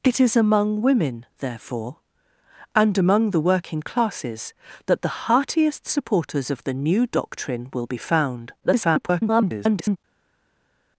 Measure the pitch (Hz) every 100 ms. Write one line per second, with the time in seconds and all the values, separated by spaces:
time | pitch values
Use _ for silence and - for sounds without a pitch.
0 | 262 - 254 240 214 214 208 214 240 262
1 | 147 117 - _ 131 117 - 120 113 -
2 | _ _ _ _ _ - - - 214 196
3 | 180 208 220 175 160 185 - 156 - -
4 | 226 - 123 110 - _ - - - 180
5 | - - - 247 277 320 311 - - -
6 | - 185 - 143 127 139 - 131 147 196
7 | 247 - - - - 120 123 127 120 123
8 | - 165 143 120 117 - - 262 170 160
9 | - 175 220 233 196 107 214 202 214 196
10 | _ _ _ _ _ _ _ _ _